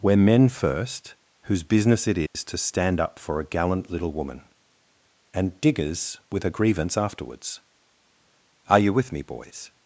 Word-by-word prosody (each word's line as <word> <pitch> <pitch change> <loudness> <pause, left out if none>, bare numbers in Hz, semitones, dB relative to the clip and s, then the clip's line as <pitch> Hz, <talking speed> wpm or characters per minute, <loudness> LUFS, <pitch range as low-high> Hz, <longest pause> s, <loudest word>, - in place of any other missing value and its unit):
We're 100 0 +5
men 115 +6 +8
first, 130 0 -4 0.3
whose 95 -4 -1
business 110 +6 +3
it 105 -4 +1
is 80 -3 -3
to - - -8
stand 90 -1 0
up - - -2
for 75 - -5
a 80 - -5
gallant 90 +5 -2
little 85 -1 -4
woman, 70 -5 -8 0.9
and 95 0 -3
diggers 85 - 0
with - - -3
a - - 0
grievance 110 -4 0
afterwards. 105 0 -5 1.1
Are 100 +1 +8
you 100 -1 +3
with 130 -1 0
me, 70 -2 -7
boys? - - -14
95 Hz, 160 wpm, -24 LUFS, 85-110 Hz, 1.1 s, men